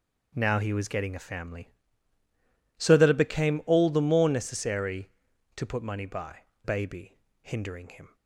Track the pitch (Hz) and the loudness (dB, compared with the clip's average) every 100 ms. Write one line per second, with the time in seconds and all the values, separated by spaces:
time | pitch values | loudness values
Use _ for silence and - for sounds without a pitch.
0 | _ _ _ 120 110 107 104 104 101 104 | _ _ _ -2 2 2 0 -2 -2 -4
1 | 98 92 - 92 85 85 - _ _ _ | -4 -8 -10 -10 -10 -14 -16 _ _ _
2 | _ _ _ _ _ _ _ _ - 156 | _ _ _ _ _ _ _ _ 6 8
3 | 151 147 151 - 151 151 - 165 170 151 | 8 4 0 0 -2 -2 2 4 4 2
4 | 147 165 160 131 - - 117 101 98 95 | 2 4 4 0 -4 -6 -4 -2 -4 -6
5 | 95 _ _ _ _ - 120 127 113 101 | -12 _ _ _ _ -10 -8 -6 -6 -8
6 | 98 101 82 - _ _ - 104 98 90 | -8 -10 -10 -16 _ _ -4 -4 -4 -8
7 | 90 _ _ _ - 117 98 87 87 - | -16 _ _ _ -10 -8 -6 -10 -16 -20
8 | - _ | -20 _